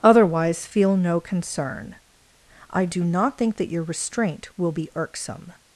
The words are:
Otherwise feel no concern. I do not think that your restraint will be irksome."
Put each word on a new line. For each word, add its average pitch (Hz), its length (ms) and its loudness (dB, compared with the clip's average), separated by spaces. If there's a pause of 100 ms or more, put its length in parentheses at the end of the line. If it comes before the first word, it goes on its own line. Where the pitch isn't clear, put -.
Otherwise 170 600 6
feel 196 320 2
no 175 220 2
concern. - 760 -6 (760)
I 185 140 0
do 175 180 -4
not 180 340 0
think 226 200 -2
that - 120 -4
your 165 140 -4
restraint 170 760 -4
will 175 140 -2
be 156 240 -6
irksome." - 580 -8 (220)